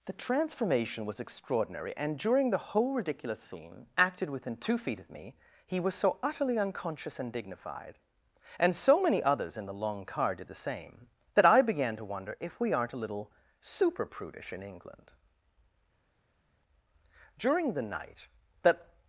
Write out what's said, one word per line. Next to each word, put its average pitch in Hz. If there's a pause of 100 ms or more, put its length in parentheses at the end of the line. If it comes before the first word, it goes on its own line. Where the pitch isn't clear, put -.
The 190
transformation 175
was 104
extraordinary, 92
and 151
during 254
the 196
whole 247
ridiculous 156
scene, 90 (120)
acted 180
within 123
two -
feet 113
of 92
me, 78 (320)
he 185
was 185
so -
utterly 269
unconscious 185
and 123
dignified, 95 (580)
and 180
so 285
many 302
others 117
in 104
the 98
long 101
car 120
did 92
the 90
same, 101 (260)
that 196
I 220
began 143
to 113
wonder 98
if -
we 226
aren't 120
a 123
little 104 (280)
super -
prudish -
in 92
England. 90 (2250)
During 285
the 139
night 95 (340)
that - (200)